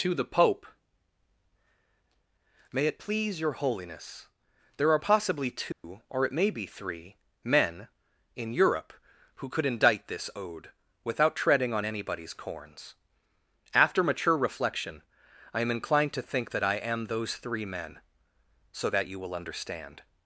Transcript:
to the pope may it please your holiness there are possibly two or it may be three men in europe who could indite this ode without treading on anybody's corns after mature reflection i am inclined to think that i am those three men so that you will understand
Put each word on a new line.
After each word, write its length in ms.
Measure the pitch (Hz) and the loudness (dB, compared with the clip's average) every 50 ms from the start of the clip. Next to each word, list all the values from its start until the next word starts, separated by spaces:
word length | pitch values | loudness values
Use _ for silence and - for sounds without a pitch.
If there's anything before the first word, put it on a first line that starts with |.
to 140 | - 180 175 | 0 0 0
the 100 | 135 127 | 0 -2
pope 400 | - - 175 170 123 101 - - - - _ _ _ _ _ _ _ _ _ _ _ _ _ _ _ _ _ _ _ _ _ _ _ _ _ _ _ _ _ _ _ _ _ _ _ _ _ _ _ - | 0 4 6 6 6 4 0 -6 -20 -20 _ _ _ _ _ _ _ _ _ _ _ _ _ _ _ _ _ _ _ _ _ _ _ _ _ _ _ _ _ _ _ _ _ _ _ _ _ _ _ -2
may 140 | 131 147 | 0 0
it 120 | 156 - - | 0 -2 -4
please 400 | - - 214 214 214 214 190 156 | -4 -2 -2 0 0 -2 -2 -2
your 220 | 160 156 123 - | -2 -2 -2 0
holiness 680 | 143 131 117 95 90 87 82 80 - - - - - _ _ _ _ _ _ _ _ _ _ - | 0 0 0 -2 -6 -10 -12 -12 -14 -16 -16 -18 -20 _ _ _ _ _ _ _ _ _ _ 0
there 120 | 143 160 | 2 4
are 60 | 156 | 4
possibly 540 | 151 - - 208 214 - - 170 143 139 123 | 2 6 4 4 4 4 0 -2 0 -2 -4
two 480 | - - - - - _ - 82 92 - _ _ | -4 -6 -8 -8 -8 _ -8 -14 -14 -14 _ _
or 160 | - 131 135 | -2 0 0
it 60 | - | 0
may 200 | - 156 190 214 | 2 0 0 0
be 160 | 156 120 98 | 0 -4 -10
three 500 | - - - 101 92 85 82 82 92 - _ _ _ _ _ | -10 -10 -8 -8 -6 -6 -8 -12 -18 -20 _ _ _ _ _
men 460 | _ 117 139 147 113 85 82 87 110 - _ _ _ _ _ _ _ _ _ | _ 4 4 4 4 2 -2 -10 -16 -16 _ _ _ _ _ _ _ _ _
in 160 | 127 117 113 | -8 -6 -4
europe 400 | 117 147 190 170 95 80 - _ - _ _ _ _ _ _ _ _ - | 2 4 4 4 4 0 -4 _ -20 _ _ _ _ _ _ _ _ -10
who 60 | - 131 | -10 -4
could 180 | - 160 147 | -2 0 0
indite 400 | 135 123 110 131 120 110 101 _ | 0 2 6 6 6 6 4 _
this 240 | - 95 85 - - - | -8 -8 -8 -8 -10 -8
ode 340 | 104 95 87 85 80 - - _ _ _ _ _ _ | -8 -8 -8 -8 -10 -14 -16 _ _ _ _ _ _
without 320 | _ 117 113 - 151 156 - | _ -4 2 2 2 2 2
treading 400 | - - 165 147 131 131 123 117 | 2 4 4 4 4 2 0 0
on 100 | 107 | -2
anybody's 520 | 101 110 107 104 101 - 90 82 82 82 - | -2 -2 -4 -4 -4 -4 -6 -6 -8 -12 -12
corns 580 | - - 98 85 78 73 73 73 - - - - _ _ _ _ _ _ _ _ _ _ _ _ _ _ _ | -12 -10 -10 -10 -10 -12 -14 -18 -18 -18 -20 -20 _ _ _ _ _ _ _ _ _ _ _ _ _ _ _
after 300 | - 120 147 156 - 190 | 6 6 6 6 6 2
mature 340 | 180 160 131 - - 170 165 | 2 2 0 2 4 2 4
reflection 640 | 147 127 113 - - 131 113 - - - - 80 76 _ _ _ _ _ _ - - - - - | 4 2 0 0 0 -2 -2 -2 -4 -8 -8 -10 -12 _ _ _ _ _ _ -20 -20 -20 -6 -2
i 80 | 113 | 0
am 80 | 117 120 | 0 0
inclined 420 | 120 117 - - 151 147 151 147 | 0 -2 0 2 2 2 2 2
to 100 | - 135 | -2 -6
think 280 | - - - 131 117 - | -6 -2 -2 -2 -2 -2
that 120 | - 107 | -2 0
i 120 | 104 98 101 | 2 2 0
am 320 | 104 - 117 117 117 113 | 0 -2 -2 -2 -2 -2
those 300 | 104 117 113 113 107 - | -2 -2 -2 -2 -4 -6
three 280 | - - 120 120 110 107 | -8 -6 -6 -4 -4 -4
men 360 | 98 92 90 82 78 76 - _ _ _ _ _ _ _ _ _ _ _ _ _ _ | -6 -6 -8 -8 -10 -14 -18 _ _ _ _ _ _ _ _ _ _ _ _ _ _
so 180 | - - - 110 | -8 -4 -2 0
that 160 | 95 98 98 | 0 0 0
you 120 | 92 95 95 | -2 -6 -8
will 160 | 92 90 90 | -6 -6 -6
understand 680 | 87 87 82 78 - - - 90 82 78 71 73 - - _ _ _ _ | -6 -6 -8 -10 -8 -8 -8 -8 -8 -10 -12 -16 -20 -20 _ _ _ _